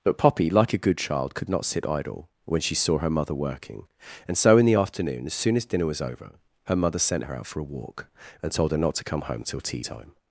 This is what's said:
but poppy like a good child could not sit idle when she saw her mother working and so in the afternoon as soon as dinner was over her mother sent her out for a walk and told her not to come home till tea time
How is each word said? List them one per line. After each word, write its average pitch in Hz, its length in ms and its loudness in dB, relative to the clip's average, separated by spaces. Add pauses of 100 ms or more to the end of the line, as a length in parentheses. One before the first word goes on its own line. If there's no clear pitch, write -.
but - 140 2
poppy 87 320 4
like 107 240 4
a 101 40 0
good 92 200 2
child 69 380 -4
could - 140 -6
not 95 160 -2
sit - 200 -4
idle 73 420 -6 (180)
when 82 160 0
she - 140 -4
saw 80 220 2
her 80 120 -2
mother 76 260 -2
working 65 520 -8 (400)
and 87 100 -2
so 110 200 10
in 120 80 8
the 113 100 6
afternoon 82 520 0
as 85 80 -6
soon 113 240 2
as 113 80 -2
dinner 87 200 0
was 76 160 -2
over 62 300 -8 (360)
her 95 80 2
mother 87 240 2
sent 78 260 0
her 69 100 -8
out 60 120 -10
for - 120 -8
a 76 40 -4
walk 69 440 -12 (340)
and 82 100 -2
told 78 200 2
her 78 60 0
not 78 180 0
to - 80 -6
come 76 180 -4
home 58 220 -8
till - 160 -6
tea 62 240 -8
time 58 320 -14 (180)